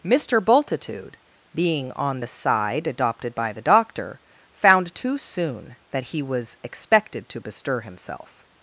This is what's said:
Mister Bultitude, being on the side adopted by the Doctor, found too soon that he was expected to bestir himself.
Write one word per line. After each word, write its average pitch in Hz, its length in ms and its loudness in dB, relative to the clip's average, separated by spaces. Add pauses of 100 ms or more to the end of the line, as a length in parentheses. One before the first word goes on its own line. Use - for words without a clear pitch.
Mister 226 380 2
Bultitude, 185 760 0 (340)
being 151 380 0
on 135 300 -2
the 123 80 -6
side 120 600 0
adopted 120 480 -2
by 113 160 -4
the 107 100 -12
Doctor, 151 600 2 (320)
found 185 420 6
too 262 220 -4
soon 131 580 -6 (160)
that 135 140 -2
he 147 180 -6
was 127 400 -4
expected - 680 0
to - 120 -10
bestir 120 400 -4
himself. - 680 -12 (160)